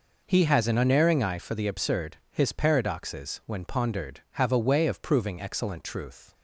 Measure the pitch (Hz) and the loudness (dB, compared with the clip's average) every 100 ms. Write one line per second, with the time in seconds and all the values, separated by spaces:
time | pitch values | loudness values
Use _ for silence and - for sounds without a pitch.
0 | _ _ _ 185 156 139 110 113 127 139 | _ _ _ 2 4 4 4 2 4 4
1 | 165 156 101 90 - 107 104 95 - 101 | 4 2 0 -4 -6 -2 -2 -2 -2 -2
2 | 78 - _ - 139 - 156 147 101 78 | -4 -12 _ -2 -2 2 2 2 0 -6
3 | - 78 69 - - 104 87 131 120 101 | -8 -10 -10 -12 -8 -8 -4 -2 0 -2
4 | 69 - _ - 123 123 117 143 160 98 | -6 -12 _ -2 0 2 2 2 2 -2
5 | - 139 101 87 98 - 107 85 - 98 | 0 0 2 -6 -8 -4 -4 -6 -8 -8
6 | 71 - - _ | -10 -14 -20 _